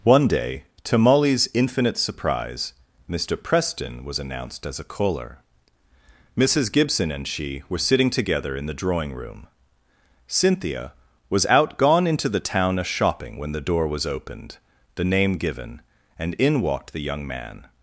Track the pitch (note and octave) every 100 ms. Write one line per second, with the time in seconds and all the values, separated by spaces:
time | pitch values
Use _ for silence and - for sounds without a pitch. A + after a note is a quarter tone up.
0 | A2+ C3+ C3 D2+ B1 C2+ - _ - A#2
1 | A#2 C#3+ D3 B2+ - A#2+ B2+ - A#2+ -
2 | - - D#2+ B1 A#1 B1 - _ _ _
3 | - E2+ - - - E3+ D#3+ - B1+ A#1+
4 | C2+ C#2 C#2 C2 B1 - D2 - - -
5 | G2+ D2 A#1 B1+ _ _ _ _ _ _
6 | _ _ _ - C3+ D#3 A#2 C#3+ D3+ -
7 | E2+ C#2+ C#2+ - D2 C2+ - F2 - B2+
8 | C3 B2+ F#2+ D2+ C#2 C2+ D2 D2 F#2 F2
9 | D2 B1+ A#1+ G#1+ - _ _ _ _ _
10 | _ _ _ - F#3+ F#3 E2 B1+ B1+ -
11 | _ _ _ G2 - B2+ D#3 - C#3 E3+
12 | F3+ D#3 B2+ G2 - G2 F#2 F#2 F2+ -
13 | G2 - A#1+ A1 D2+ D2+ C#2+ E2+ D#2+ D2+
14 | D2+ C2+ - A1 - - _ _ _ -
15 | F2+ F#2+ G2 F2 E2+ B1 A#1 A#1+ _ _
16 | _ - E2 - C3+ D3+ E2 B1+ - D#2+
17 | C#2+ C#2+ C#2+ B1+ A1+ G#1 - _